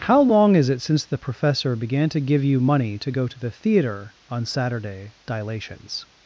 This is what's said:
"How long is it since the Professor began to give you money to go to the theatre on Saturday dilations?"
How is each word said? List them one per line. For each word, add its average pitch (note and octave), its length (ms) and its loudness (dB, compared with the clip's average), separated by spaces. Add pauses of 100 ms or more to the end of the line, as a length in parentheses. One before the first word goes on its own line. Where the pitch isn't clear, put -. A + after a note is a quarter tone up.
"How B3+ 140 4
long G#3 360 6
is C3+ 160 4
it B2+ 100 -2
since D#3 240 0
the - 140 -6
Professor C3 560 -2
began C3 340 -2
to D#3 100 -2
give C#3 240 0
you C#3 160 2
money B2 380 0
to C3 160 -8
go B2+ 180 -2
to - 120 -10
the B2 100 -6
theatre A2+ 640 0 (160)
on A#2+ 160 -6
Saturday G#2+ 680 -6 (120)
dilations?" G#2+ 800 -8 (200)